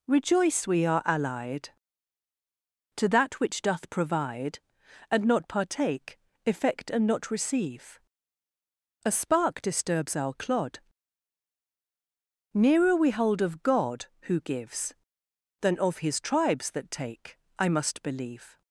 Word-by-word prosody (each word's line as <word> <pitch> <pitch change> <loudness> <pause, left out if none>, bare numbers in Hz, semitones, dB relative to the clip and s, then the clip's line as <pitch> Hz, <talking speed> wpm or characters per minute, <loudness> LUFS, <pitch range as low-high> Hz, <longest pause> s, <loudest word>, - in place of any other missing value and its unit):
"Rejoice 320 - +4
we 175 -3 +3
are 165 0 +3
allied 140 -4 -2 1.3
To 215 - +3
that 235 +5 +4
which 235 - -1
doth 195 -4 -2
provide 150 -5 -3 0.5
And 225 -1 +2
not 235 -1 +3
partake, 200 - -3 0.3
effect 230 +3 0
and 225 -2 +2
not 225 0 -1
receive! 215 - -3 1.1
A - - +2
spark 330 +1 +2
disturbs 170 -6 -1
our 135 -3 -2
clod; 250 - -3 1.7
Nearer 320 - +6
we 315 -5 +4
hold 215 -3 +1
of 165 -4 -2
God 210 - +1 0.2
Who 175 -4 -1
gives, 125 -7 -5 0.7
than 185 -3 +2
of 185 -3 0
his 155 -3 0
tribes 315 +3 +1
that - - -8
take, 120 -6 -9 0.2
I 190 -1 +2
must 155 -3 0
believe. 130 -4 -8
185 Hz, 120 wpm, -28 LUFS, 145-240 Hz, 1.7 s, Nearer